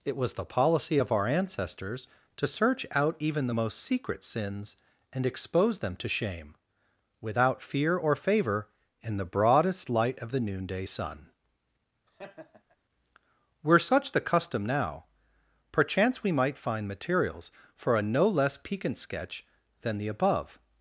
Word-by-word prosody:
It - - -4
was - - -1
the - - -7
policy 155 +3 +2
of 130 -3 +2
our 105 -2 +2
ancestors 130 - -3 0.3
to 145 - 0
search 230 - +1
out 145 +3 +1
even 150 -3 -1
the 120 - -2
most 115 -1 -1
secret 255 -1 -3
sins 100 -2 -4 0.4
and 130 -1 -3
expose 185 - +2
them 90 -1 -5
to - - -6
shame, 85 -9 -3 0.7
without 120 +4 +1
fear 155 +6 0
or 155 -4 +2
favor, 140 - 0 0.3
in 110 -4 -6
the 95 - -3
broadest 125 - +3
light 120 +2 +1
of 115 -2 -10
the 135 - -1
noonday 95 -3 -5
sun. 95 0 -4 2.3
Were 170 +3 +8
such 275 +7 +3
the - - +2
custom 170 -11 +1
now, 135 +4 -2 0.7
perchance 240 +7 +3
we 200 - +1
might 135 -2 +1
find 110 -5 -4
materials 100 - -2 0.2
for 120 - +1
a 105 - +2
no 110 - +3
less 140 -8 +2
piquant 195 +7 -5
sketch - - -4 0.4
than 110 -3 -3
the 105 +1 -5
above. 105 0 0
130 Hz, 145 wpm, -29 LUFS, 105-170 Hz, 2.3 s, Were